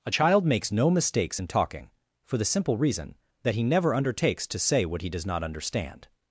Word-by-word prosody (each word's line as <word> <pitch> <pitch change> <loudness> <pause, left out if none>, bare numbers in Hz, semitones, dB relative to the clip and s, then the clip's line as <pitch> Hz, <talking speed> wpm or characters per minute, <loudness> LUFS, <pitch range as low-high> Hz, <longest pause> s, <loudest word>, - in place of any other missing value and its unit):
A - - -7
child 170 +5 +4
makes 130 -9 +1
no 115 +10 +3
mistakes 170 - +1
in 90 - -7
talking, - - -2 0.3
for 130 - -3
the 110 - -2
simple 195 - +1
reason, 150 -5 -1 0.3
that 115 - 0
he 115 - -1
never 165 +6 +2
undertakes 135 -4 0
to - - -6
say - - +3
what 85 0 -6
he 90 - -6
does 90 -2 -7
not 85 -3 -3
understand. 80 -1 -6
120 Hz, 210 wpm, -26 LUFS, -, 0.3 s, child